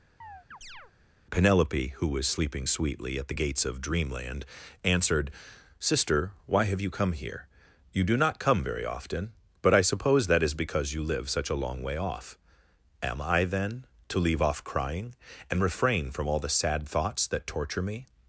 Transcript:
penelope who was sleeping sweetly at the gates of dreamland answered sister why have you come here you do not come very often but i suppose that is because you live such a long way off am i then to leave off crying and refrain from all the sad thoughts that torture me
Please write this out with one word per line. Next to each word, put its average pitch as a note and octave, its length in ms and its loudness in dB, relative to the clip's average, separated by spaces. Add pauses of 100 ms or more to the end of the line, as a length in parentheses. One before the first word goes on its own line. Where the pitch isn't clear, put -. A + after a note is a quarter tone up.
(1300)
penelope E2 680 4
who E2+ 100 0
was C#2 200 -2
sleeping C#2+ 400 -2
sweetly C2+ 540 -4
at C2+ 80 -6
the C2+ 60 -6
gates C#2 340 -2
of C2 160 -4
dreamland C2 640 -4 (380)
answered F2 480 2 (480)
sister F2+ 540 0 (120)
why G2 200 2
have F#2+ 160 -2
you G2 100 -2
come F#2+ 220 0
here - 340 -8 (460)
you F#2+ 100 2
do G#2+ 140 4
not D3+ 220 0
come A#2 240 4
very A#1 220 -4
often D#2+ 480 -6 (280)
but F#2 120 8
i G2+ 80 10
suppose A#2+ 460 4
that E2+ 160 6
is D2+ 100 2
because D2+ 400 -2
you D#2 100 -2
live C#2+ 260 -2
such D2+ 200 -2
a D2 120 0
long B1+ 200 -4
way C#2 160 -4
off E2+ 400 -6 (640)
am C2 200 -4
i E2+ 240 2
then G2+ 400 -4 (240)
to G2 100 2
leave E2 220 4
off D2 220 2
crying E2 520 -4 (340)
and F#2 140 2
refrain F2+ 480 2
from D2 160 -4
all D2+ 120 0
the C#2 100 -4
sad D2+ 380 0
thoughts F2+ 400 0
that - 200 -4
torture D2+ 340 -4
me G#2+ 240 -6 (240)